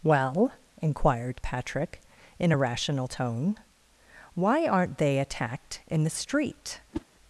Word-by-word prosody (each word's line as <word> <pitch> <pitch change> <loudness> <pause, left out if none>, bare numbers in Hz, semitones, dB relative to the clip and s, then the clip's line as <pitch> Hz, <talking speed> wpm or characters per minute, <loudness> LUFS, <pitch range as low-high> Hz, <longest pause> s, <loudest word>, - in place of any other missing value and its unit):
"Well," 155 - +4 0.3
inquired 135 -5 +1
Patrick, 130 +6 -5 0.4
in 175 -2 +4
a 155 - +6
rational 130 0 0
tone, 130 - -2 0.8
"why 230 - +4
aren't 180 - +2
they 140 -3 +4
attacked 135 0 -4
in 160 -2 +2
the 160 - +1
street?" 285 - -2
150 Hz, 115 wpm, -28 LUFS, 130-180 Hz, 0.8 s, a